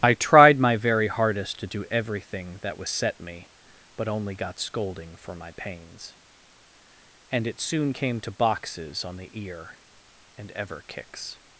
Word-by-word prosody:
I 120 -1 +7
tried 150 +3 +10
my 120 -3 +3
very 110 0 +1
hardest 105 -3 -2
to - - -9
do 100 +1 -8
everything 100 -5 -6
that - - -7
was - - -8
set - - -2
me, 85 +1 -15 0.5
but 110 - -5
only 105 -2 -5
got 95 -1 -9
scolding 90 -6 -7
for 85 - -15
my 85 -1 -15
pains; 85 -4 -13 1.2
and 120 -2 -2
it 115 - -8
soon 150 -4 -2
came 125 -3 -4
to 115 - -10
boxes 100 -9 -3
on 90 0 -12
the 95 0 -15
ear, 90 -6 -13 0.6
and - - -16
ever - - -10
kicks. - - -12
105 Hz, 160 wpm, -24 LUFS, 90-115 Hz, 1.2 s, tried